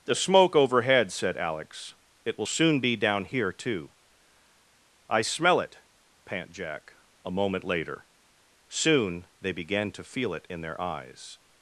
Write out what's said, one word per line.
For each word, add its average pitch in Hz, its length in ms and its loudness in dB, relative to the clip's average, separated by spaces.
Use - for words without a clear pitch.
"The 131 100 0
smoke 190 400 6
overhead," 123 560 4
said 92 260 -4
Alex. 78 560 -8
"It 117 120 -4
will 107 100 -4
soon 160 340 2
be 120 160 0
down 104 300 0
here, 107 260 -4
too." 90 400 -8
"I 110 120 2
smell 160 380 2
it," - 200 -6
pant 90 260 -10
Jack 85 420 -12
a 92 60 -8
moment 92 340 -4
later. 80 420 -6
Soon 104 580 0
they 95 100 -4
began 95 420 -4
to - 120 -18
feel 113 300 -6
it 78 160 -12
in 85 120 -10
their 80 180 -10
eyes. 73 580 -10